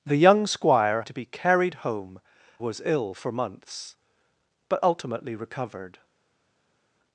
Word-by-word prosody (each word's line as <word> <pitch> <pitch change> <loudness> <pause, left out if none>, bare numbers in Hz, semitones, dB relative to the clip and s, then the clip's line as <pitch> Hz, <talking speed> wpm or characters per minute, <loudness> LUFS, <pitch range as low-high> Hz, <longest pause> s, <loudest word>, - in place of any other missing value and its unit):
The' 145 -1 +1
young 195 +6 +8
squire' 105 - +3
to - - -15
be 125 -5 -9
carried 180 +1 +2
home, 100 -8 -7 0.4
was 115 -2 -6
ill 150 - -1
for 120 +7 -7
months, 115 -4 -8 0.7
but - - 0
ultimately 135 -9 -1
recovered. 110 -5 -10
120 Hz, 120 wpm, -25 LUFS, 105-165 Hz, 0.7 s, young